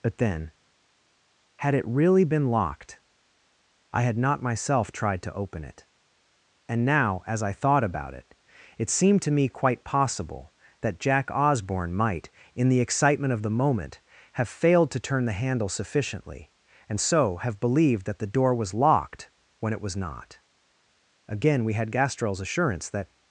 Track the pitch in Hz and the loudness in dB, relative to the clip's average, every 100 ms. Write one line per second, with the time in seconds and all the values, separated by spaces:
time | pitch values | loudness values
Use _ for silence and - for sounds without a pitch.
0 | 117 - 117 82 78 _ _ _ _ _ | -4 0 -2 0 -8 _ _ _ _ _
1 | _ _ _ _ _ _ 143 139 - 123 | _ _ _ _ _ _ 0 0 0 2
2 | 170 190 170 151 135 113 87 69 - - | 4 6 4 2 2 2 0 -6 -18 -20
3 | _ _ _ _ _ _ _ _ _ 117 | _ _ _ _ _ _ _ _ _ -2
4 | 123 113 131 143 123 113 - 135 107 - | 0 0 -2 -2 -4 -4 0 0 0 -4
5 | 107 92 - 92 98 82 69 - _ _ | -4 -2 -6 -8 -8 -8 -12 -16 _ _
6 | _ _ _ _ _ _ - 117 123 151 | _ _ _ _ _ _ -4 0 2 2
7 | 113 92 - 113 104 - 139 143 107 80 | 0 -2 -4 -4 -4 -2 2 2 0 -4
8 | 69 64 _ - _ - - - 113 - | -10 -14 _ -20 _ -20 -20 -6 -4 2
9 | 190 202 - 147 135 - 135 123 - 139 | 4 4 4 2 2 2 0 0 -2 0
10 | 135 - 78 67 - _ _ _ 117 90 | 0 -2 -8 -10 -14 _ _ _ -4 -2
11 | 135 135 131 131 147 135 95 92 87 90 | 0 0 0 0 2 0 -2 -4 -2 0
12 | 113 85 - _ - - 127 127 120 - | 0 -2 -8 _ -14 0 4 4 2 2
13 | 147 147 139 117 107 110 143 117 71 - | 2 2 -2 -2 -2 0 0 0 -4 -14
14 | _ - - - 123 - 165 175 160 127 | _ -20 -12 -4 -4 2 4 6 4 -2
15 | - 135 120 95 131 131 101 - 104 147 | -4 -2 -2 -2 -2 -2 -2 -6 -2 -2
16 | - - - 69 - _ _ _ - 104 | -2 -8 -12 -16 -18 _ _ _ -8 -4
17 | - 165 117 90 123 104 120 135 156 110 | 2 2 2 0 -6 -2 0 4 4 2
18 | 95 107 104 131 131 123 101 107 147 120 | -4 -6 -2 0 2 0 -2 2 4 2
19 | 69 - - _ _ _ 110 107 101 90 | 0 -14 -20 _ _ _ -4 -4 -6 -6
20 | 90 60 - - _ _ _ _ _ _ | -8 -10 -16 -20 _ _ _ _ _ _
21 | _ _ - 107 151 139 110 107 110 120 | _ _ -10 -2 2 2 0 -2 -2 0
22 | 135 - 113 95 92 - 170 85 - 104 | 0 0 -2 -2 -4 0 0 -2 -4 -6
23 | 92 _ _ | -8 _ _